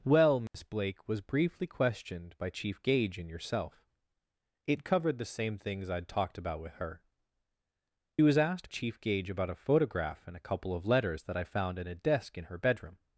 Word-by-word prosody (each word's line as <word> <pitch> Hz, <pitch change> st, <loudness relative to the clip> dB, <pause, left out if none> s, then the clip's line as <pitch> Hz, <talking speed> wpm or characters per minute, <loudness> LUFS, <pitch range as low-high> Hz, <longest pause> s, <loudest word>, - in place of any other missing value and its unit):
"Well, 150 Hz, -1 st, +8 dB
Miss 110 Hz, -6 st, -9 dB
Blake 95 Hz, 0 st, -4 dB
was 110 Hz, -1 st, -2 dB
briefly 165 Hz, -, 0 dB
questioned 95 Hz, -, -2 dB
by 90 Hz, -, -3 dB
Chief 100 Hz, +2 st, -5 dB
Gage 120 Hz, -9 st, +2 dB
and 85 Hz, -2 st, -9 dB
yourself. 85 Hz, 0 st, -5 dB, 0.8 s
It 145 Hz, 0 st, +1 dB
covered 165 Hz, -7 st, +2 dB
the 120 Hz, -, -4 dB
same 110 Hz, 0 st, -3 dB
things 95 Hz, -2 st, -5 dB
I'd 90 Hz, -1 st, -4 dB
talked 95 Hz, -2 st, -2 dB
about 85 Hz, -3 st, -5 dB
with 80 Hz, 0 st, -11 dB
her. -, -, -8 dB, 1.2 s
Was 150 Hz, -1 st, +8 dB
asked 170 Hz, +4 st, +3 dB
Chief 115 Hz, -3 st, -5 dB
Gage 100 Hz, -3 st, -1 dB
about 95 Hz, -1 st, -2 dB
a 90 Hz, -, -6 dB
photograph 90 Hz, -, +2 dB
and 85 Hz, -, -11 dB
a 85 Hz, -, -16 dB
couple 95 Hz, -1 st, -3 dB
of 85 Hz, +2 st, -5 dB
letters 120 Hz, -10 st, +3 dB
that 90 Hz, -, -5 dB
I 90 Hz, -, -2 dB
found 95 Hz, -2 st, -2 dB
in 90 Hz, 0 st, -6 dB
a 90 Hz, -, -7 dB
desk 145 Hz, -, +1 dB
in 85 Hz, -, -9 dB
her 90 Hz, +1 st, -11 dB
bedroom." 95 Hz, -4 st, +1 dB
100 Hz, 190 wpm, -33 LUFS, 90-130 Hz, 1.2 s, Well